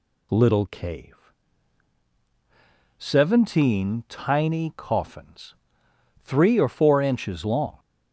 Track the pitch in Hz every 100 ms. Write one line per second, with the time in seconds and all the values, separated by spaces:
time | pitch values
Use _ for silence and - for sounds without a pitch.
0 | _ _ _ 104 120 104 104 - 87 80
1 | - _ _ _ _ _ _ _ _ _
2 | _ _ _ _ _ _ _ _ _ _
3 | - 139 151 240 220 165 139 101 98 113
4 | - - - 147 156 165 160 - - 107
5 | 87 - 76 78 - _ _ _ _ _
6 | _ _ - 135 185 240 131 - 151 143
7 | 139 123 - 85 101 123 147 - _ _
8 | _